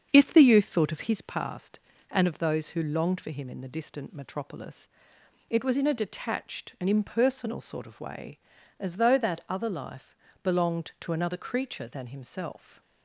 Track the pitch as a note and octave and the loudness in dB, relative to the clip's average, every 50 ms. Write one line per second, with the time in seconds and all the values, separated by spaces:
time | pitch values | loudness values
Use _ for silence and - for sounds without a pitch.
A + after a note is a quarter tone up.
0 | _ _ - C#4+ - - - E4 C#4+ B3+ A3+ G#3 G3+ - - F3 D#3 D3 D#3 - | _ _ 8 8 8 10 8 10 10 12 10 8 6 4 2 2 2 2 0 -6
1 | - - A3 - - - - D#3+ C#3+ B2+ B2+ - - - - - _ _ _ _ | -2 -4 -4 -4 -4 -8 -6 -6 -4 -4 -8 -10 -14 -18 -20 -20 _ _ _ _
2 | _ _ - F#3+ F3+ F3+ D#3 - E3+ D#3+ D#3 D#3+ D3+ - - E3+ D#3+ D3+ D3 D#3+ | _ _ 0 2 2 2 0 0 -2 0 0 0 -2 -4 -4 -4 -2 0 0 0
3 | E3 F3+ F#3 F3+ - E3 C#3+ C3+ C#3 B2+ B2+ B2+ B2+ C3 B2 D#3+ D3+ - - D3+ | 0 0 -2 -2 -6 -8 -8 -8 -8 -8 -10 -10 -12 -8 -8 -8 -10 -8 -10 -12
4 | C3+ D3 - C#3 C3+ - - D3 C#3 _ - - - D3+ - - - _ _ _ | -12 -10 -12 -12 -14 -8 -8 -8 -8 _ -12 -12 -12 -12 -14 -16 -20 _ _ _
5 | _ _ _ _ _ _ _ _ _ _ A3+ A#3 A#3+ C4 A#3+ C#4 C4+ D4+ C#4+ - | _ _ _ _ _ _ _ _ _ _ -4 -2 0 0 0 2 0 0 0 0
6 | G#3+ - - - - A#3 G3+ - - - - - - - - _ F3 F#3+ G#3 G#3+ | -4 -6 -6 -10 -6 -6 -6 -6 -6 -10 -14 -14 -14 -16 -10 _ 0 2 2 0
7 | G3+ - - A3+ B3 C4+ B3+ - - G#3+ C3+ B2+ - - - - - B2 G#2+ - | 0 -2 0 2 2 2 2 -2 -8 -8 -8 -8 -10 -10 -10 -10 -10 -12 -14 -12
8 | - C#3 - - - - C#3+ _ _ _ _ - - _ _ _ G#3+ F3+ E3+ F#3+ | -12 -10 -10 -10 -12 -14 -16 _ _ _ _ -20 -20 _ _ _ -8 -6 -2 2
9 | A3+ A#3+ C4 C4 A#3 G3 E3+ - _ - F#3 F#3 A3 A3+ F#3+ D3 B2+ - - C3+ | 2 4 4 2 2 -2 -4 -4 _ -8 -6 -4 -4 -4 -4 -6 -8 -10 -12 -14
10 | - _ _ _ _ - _ _ _ F#3 F3 F3+ F3 E3+ E3+ E3+ D#3+ - - _ | -16 _ _ _ _ -20 _ _ _ 0 2 2 2 0 0 -4 -6 -8 -14 _
11 | - - E3 D#3+ F3 E3+ F3+ F3 - - - B3+ C4+ - - - B2 A2+ - C#3+ | -6 -4 -2 -2 -2 -2 -4 -6 -8 -4 -4 -4 -4 -4 -8 -10 -10 -10 -10 -10
12 | B2+ A#2+ B2+ C#3 B2 - - F#3+ F3+ D3 - - - - - - _ _ _ _ | -10 -10 -10 -12 -12 -10 -10 -8 -8 -8 -10 -12 -20 -20 -20 -20 _ _ _ _